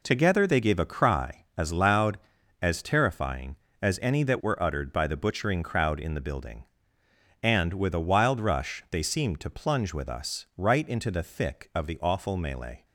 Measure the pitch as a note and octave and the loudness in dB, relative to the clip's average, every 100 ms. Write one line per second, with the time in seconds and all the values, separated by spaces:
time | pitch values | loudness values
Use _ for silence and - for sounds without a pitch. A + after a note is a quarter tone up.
0 | - B2+ E3 G3 G3 C3+ A2 F2+ E2 - | 0 4 4 4 4 4 4 2 0 2
1 | B2 D#2+ B1 - _ - D#2 E2+ G2 G#2 | 2 2 -2 -12 _ -4 -2 2 4 4
2 | G#2+ G2 _ _ _ _ F2 E2+ - D3+ | 2 -2 _ _ _ _ -2 -2 -2 0
3 | B2 - C2 C2 C2 C#2 _ _ G2 F2+ | 0 -2 -6 -6 -10 -14 _ _ -2 0
4 | B2 C#3+ C3+ B2+ G#2+ - F2 C#2+ C#2 E2 | 0 0 0 0 0 0 0 -2 -4 -2
5 | D#2 D2+ G#2 - G#2+ F2+ D#2+ F#2 D#2 D2+ | 0 0 -2 -2 -2 -2 -2 0 0 0
6 | D#2+ D2+ C#2+ C#2 A1+ A1+ - _ _ _ | -4 -4 -4 -6 -8 -14 -18 _ _ _
7 | _ _ _ _ A2+ A2 E2+ F#2+ F#2+ F2+ | _ _ _ _ 0 2 0 0 -2 0
8 | F2+ G2 A#2+ B2+ G#2+ C#2+ - - _ E2+ | 2 4 4 2 0 0 -2 -12 _ -4
9 | D#2 D#3+ C3+ D2+ - - D#3 C#3+ G2 D2+ | -2 -2 -2 -2 -6 -4 -2 0 0 -4
10 | C2 A#1+ - - - - G2 C3+ D3+ A#2+ | -6 -8 -8 -10 -12 -2 2 2 2 -4
11 | A2+ F2 E2+ - E2+ - - E2+ D#2 D#2+ | -2 -4 -6 -4 -4 -4 -6 -6 -4 -2
12 | E2+ F#2 - F#2 D#2 B1+ A#1+ - _ | 0 0 -2 -4 -4 -6 -10 -14 _